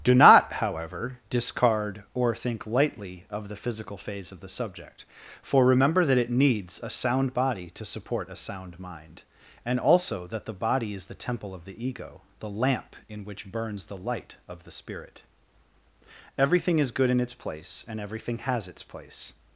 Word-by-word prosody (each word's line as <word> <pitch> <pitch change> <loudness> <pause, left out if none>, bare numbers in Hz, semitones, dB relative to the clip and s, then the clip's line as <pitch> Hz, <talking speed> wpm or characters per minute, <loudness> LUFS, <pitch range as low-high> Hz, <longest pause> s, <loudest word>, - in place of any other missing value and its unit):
Do 125 - +6
not, 125 - +11
however, 100 +10 -4
discard 110 -4 +1
or 120 -2 +1
think 120 -3 -5
lightly 105 -7 -1
of 105 -1 -7
the 105 - -8
physical 110 -1 -5
phase 100 -2 -8
of - - -15
the - - -14
subject, - - -7 0.4
for 135 -2 +4
remember 135 +8 +5
that 135 -4 +4
it 120 -1 +1
needs 120 -8 +2
a - - -7
sound 130 +1 +1
body 125 -9 -1
to - - -8
support - - -3
a - - -10
sound 95 -3 -5
mind, 80 -4 -14 0.4
and 125 +1 0
also 175 - +3
that 110 +1 -7
the 110 - -7
body 110 +2 -1
is 95 -2 -5
the - - -12
temple 110 -5 -6
of 90 -2 -13
the 105 +5 -10
Ego, 130 -1 -8 0.2
the 110 - -8
lamp 125 +6 -1
in 105 -2 -10
which 100 -1 -11
burns 110 -3 -5
the 100 - -10
light 90 - -6
of - - -13
the - - -14
Spirit. - - -8 1.1
Everything 170 +4 +3
is 145 -3 +2
good 130 +1 +2
in 125 0 +3
its 125 0 -4
place, 80 -6 -5
and 110 -1 -7
everything 110 +3 -6
has 120 -5 -2
its 90 - -8
place. - - -10
115 Hz, 180 wpm, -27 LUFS, 100-125 Hz, 1.1 s, not